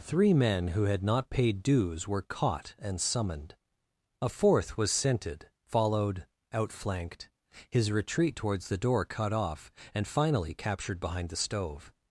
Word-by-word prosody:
Three 195 +6 +5
men 105 - +3
who 105 +5 0
had 100 -1 +1
not 120 +6 +1
paid 115 -7 +1
dues 95 -11 +2
were 100 -1 -2
caught - - -3
and 95 -3 -6
summoned. 85 -8 -1 0.7
A - - 0
fourth 205 -3 +4
was 105 -3 +1
scented, 135 -4 0 0.2
followed, 105 -5 +1 0.3
outflanked, 100 -5 -5 0.4
his 115 -4 +2
retreat 140 - +1
towards 100 -3 -3
the 100 - -2
door 125 +5 +2
cut 110 -2 -3
off, 105 -8 -3 0.2
and 105 0 -2
finally 145 - +1
captured 100 -1 -4
behind 90 -1 -5
the 80 - -10
stove. 90 -5 -3
105 Hz, 150 wpm, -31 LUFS, 90-120 Hz, 0.7 s, Three